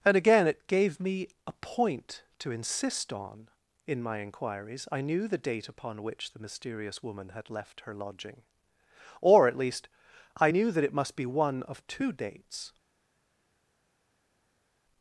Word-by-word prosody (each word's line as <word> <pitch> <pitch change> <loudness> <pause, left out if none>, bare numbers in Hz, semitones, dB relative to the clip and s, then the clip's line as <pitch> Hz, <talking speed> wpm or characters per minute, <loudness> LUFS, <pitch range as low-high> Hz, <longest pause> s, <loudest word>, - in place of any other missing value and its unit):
And 200 -1 +8
again, 220 -2 +8
it 155 - -1
gave 190 -5 +3
me 190 0 -3 0.2
a - - -9
point 240 -5 -3 0.2
to 140 - -6
insist 120 - -2
on 100 +3 -12 0.4
in 145 -6 -3
my 110 -2 -5
inquiries 105 +3 -8
I - - -2
knew 165 +10 -1
the 190 -5 -1
date 110 -9 -5
upon 110 -3 -11
which 110 - -7
the - - -20
mysterious 105 -1 -9
woman 100 -5 -10
had 110 +2 -14
left 105 -2 -10
her 110 - -12
lodging. 100 -3 -12 0.8
Or, 200 -4 +10
at - - 0
least, 130 -2 -3 0.5
I 155 -1 +6
knew 205 +8 +3
that 160 -6 +2
it - - 0
must 140 -2 -1
be 140 - -4
one 135 -1 0
of 135 - -14
two 270 -2 -3
dates. - - -9
130 Hz, 155 wpm, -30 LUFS, -, 0.8 s, Or